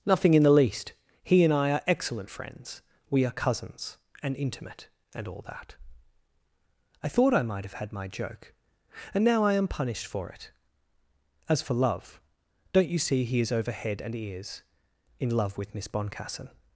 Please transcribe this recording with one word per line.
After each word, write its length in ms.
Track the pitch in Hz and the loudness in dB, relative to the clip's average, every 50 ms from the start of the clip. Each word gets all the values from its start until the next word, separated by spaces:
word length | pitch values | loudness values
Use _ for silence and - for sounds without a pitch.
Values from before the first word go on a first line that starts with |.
| _ | _
"Nothing 280 | 196 190 180 - 175 160 | 4 2 6 6 6 8
in 100 | 156 147 | 8 8
the 140 | 143 147 | 8 8
least. 360 | 147 135 110 - - - - - _ _ _ _ _ _ | 8 6 4 0 -6 -12 -14 -16 _ _ _ _ _ _
He 200 | - 180 185 170 | 4 6 6 6
and 100 | 156 151 | 6 4
I 180 | 143 143 143 | 2 2 0
are 120 | 143 - - | 0 0 0
excellent 440 | - 180 175 - - 123 110 95 - | 0 0 0 -2 -6 -6 -8 -8 -10
friends. 520 | - - - - - - 123 - - - _ _ _ _ _ _ | -12 -12 -12 -12 -14 -16 -16 -16 -18 -18 _ _ _ _ _ _
We 120 | 139 135 127 | 2 2 2
are 80 | 123 | 0
cousins, 680 | - - - 135 113 - - 92 - - - - - _ _ _ _ - - | -2 0 0 0 0 0 -6 -12 -12 -12 -14 -14 -14 _ _ _ _ -8 -6
and 120 | 139 135 | -6 -4
intimate, 540 | - 143 123 - - 156 - - - - _ _ _ _ _ - | -4 -4 -6 -6 -8 -12 -14 -14 -16 -20 _ _ _ _ _ -12
and 140 | 113 104 | -10 -10
all 160 | 98 85 - - | -10 -10 -10 -12
that. 300 | - - - - - - - - - - - _ _ _ _ _ _ _ _ _ _ _ _ _ _ _ _ _ _ _ _ - | -12 -14 -14 -16 -18 -20 -20 -18 -18 -18 -20 _ _ _ _ _ _ _ _ _ _ _ _ _ _ _ _ _ _ _ _ -8
I 60 | 147 | 0
thought 260 | - 240 254 269 254 | 2 4 4 4 4
I 80 | 165 123 | 2 0
might 220 | 113 104 98 98 | -2 -4 -6 -8
have 100 | 101 - | -10 -8
had 180 | - 107 104 - | -8 -8 -8 -6
my 140 | 101 95 | -8 -8
joke, 460 | 95 - - 110 - - - - - _ _ _ _ _ _ _ _ - - - - - | -8 -6 -6 -8 -8 -8 -14 -20 -20 _ _ _ _ _ _ _ _ -20 -18 -18 -6 -2
and 100 | 196 214 | 2 2
now 200 | 233 233 220 208 | 4 4 4 2
I 100 | 202 202 | 2 2
am 140 | 196 196 | 2 0
punished 400 | 180 - - 139 123 107 - - | -2 -2 -4 -4 -4 -4 -6 -10
for 220 | - - 101 90 87 | -8 -8 -8 -8 -8
it. 220 | - - - - _ _ _ _ _ _ _ _ _ _ _ _ _ _ _ _ _ _ _ | -12 -16 -18 -20 _ _ _ _ _ _ _ _ _ _ _ _ _ _ _ _ _ _ _
As 140 | - 160 143 | 0 0 0
for 120 | - - 123 | 0 -4 0
love, 460 | 120 131 120 92 90 - - - - _ _ _ _ _ _ _ _ _ _ - | 0 2 0 0 -4 -8 -18 -20 -20 _ _ _ _ _ _ _ _ _ _ 2
don't 160 | 190 185 151 | 2 2 4
you 80 | 170 | -2
see 280 | 165 - - 143 131 127 | -2 0 0 0 0 0
he 140 | 113 127 120 | 0 0 0
is 120 | 117 110 | 0 0
over 200 | 123 113 110 120 | 0 -2 -2 -4
head 300 | 110 - - 113 104 - | -8 -6 -4 -4 -4 -4
and 140 | - 113 113 | -6 -8 -6
ears 480 | 113 110 101 92 92 101 - - - _ _ _ _ _ _ _ _ _ _ _ _ | -6 -8 -8 -8 -10 -10 -12 -14 -16 _ _ _ _ _ _ _ _ _ _ _ _
in 100 | 135 120 | -2 0
love 280 | 117 113 107 101 98 | 2 2 0 0 -2
with 180 | - 101 - - | -6 -8 -6 -8
Miss 120 | 107 - | -10 -10
Boncassen?" 600 | - - 107 104 104 - - - - - - - - - _ _ _ _ | -4 -4 -4 -4 -4 -6 -8 -10 -10 -10 -12 -12 -14 -16 _ _ _ _